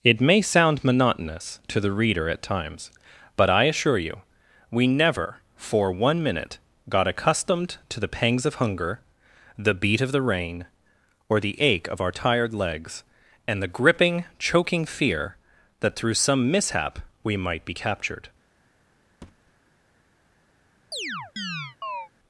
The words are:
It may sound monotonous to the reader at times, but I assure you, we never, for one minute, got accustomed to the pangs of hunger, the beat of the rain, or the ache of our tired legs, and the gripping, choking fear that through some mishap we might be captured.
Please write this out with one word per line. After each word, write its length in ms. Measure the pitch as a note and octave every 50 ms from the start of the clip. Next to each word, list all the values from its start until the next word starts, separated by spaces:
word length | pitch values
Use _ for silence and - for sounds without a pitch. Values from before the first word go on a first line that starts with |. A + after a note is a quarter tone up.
| _
It 160 | A#2+ A#2 A2+
may 220 | B2+ D3 F#3+ G#3+
sound 420 | F#3 - - F3 E3 D#3+ D3+ C3 -
monotonous 760 | C3 B2 B2+ C3 A#2+ - - E2 D#2 D#2+ E2 - - - - _
to 120 | - - A2
the 120 | G2+ G2+
reader 360 | G2 G#2 A2+ A2+ G2+ E2+ D#2+
at 140 | E2 D#2 -
times, 480 | - - G2+ F#2 D#2 D#2+ D#2 D#2 - - _ _ _ - - - - _ _
but 140 | - G2 F#2
I 140 | F#2 G2+ B2
assure 340 | D#3 D3+ - - D#3 B2+ G2
you, 220 | E2 - - - - _ _ _ _ _ _ _ _ _
we 160 | A2+ A#2 B2
never, 540 | B2+ C3 C#3+ D#3 E3 C#3+ - E2 - - - _ _ _
for 340 | - - - - G#2+ G2 F#2+
one 320 | F#2 F#2 A2+ C3+ D#3+ E3+ D#3+
minute, 340 | C3 F2 E2 - - - - _ _ _ _ _
got 180 | - - F#2+ F#2+
accustomed 720 | F#2+ F2+ - - D#3+ D#3 - - - F#3 F3 F3 F3 - - _ _
to 100 | - A#2
the 80 | G#2+
pangs 380 | - - - - A#2 A#2+ B2+ -
of 100 | D3 -
hunger, 460 | - B2+ A2 F#2+ E2 F2 E2 G#2 - _ _ _ _ _ _ _ _ _ - -
the 160 | - G2+ G#2+ G2+
beat 260 | F2+ - G2+ G#2+ A2+
of 140 | C3+ B2+ C3+
the 80 | C#3
rain, 420 | C3 B2 G2 F2+ F2 E2+ F2 F2 F2 - _ _ _ _ _ _ _ _ _ _ _
or 140 | _ A2 G#2+
the 180 | G2+ G2+ - -
ache 300 | D3 C#3+ G#2 E2 - -
of 100 | - -
our 120 | F#2 F2+
tired 420 | F2 - - B2+ A#2+ A#2+ A#2+ A#2 A2+
legs, 500 | G#2 G2 E2+ D#2+ D#2 D#2+ - - - _ _ _ _ _ _ _ _ _
and 160 | - A2 G2
the 60 | G2
gripping, 560 | F2+ - - B2 D#3+ E3+ - F3+ F3 E3+ F3 F3 - _
choking 480 | _ - - - E3+ F3 - F3+ E3+ D#3+
fear 500 | - - - D#3 A#2 E2+ D2+ D2 - - _ _ _ _ _ _ _ _ _
that 160 | - G#2+ -
through 160 | - - A#2 G#2+
some 360 | - - - C#3 C3+ A#2+ B2+
mishap 500 | E3+ G3+ G3 - - F2 D2+ C#2+ - - - - _ _
we 140 | _ A2 G#2
might 300 | G2 F#2 F2+ E2+ D#2+ -
be 80 | -
captured. 580 | F2 - - A2+ G2+ - - - - - - - _ _ _ _ _ _ _ _ _ _ _ _ _ _ _ _ _ _ - - _ _ _ _ _ _ _ _ _ _ _ _ _ _ _ _ _ _ _ _ _ _ _ _ _ _ _ _ _ _ _ _ - F5 - - - - A5+ E5+ _ - - - E3+ - - - - _ - - - A#4+ - - _ _ _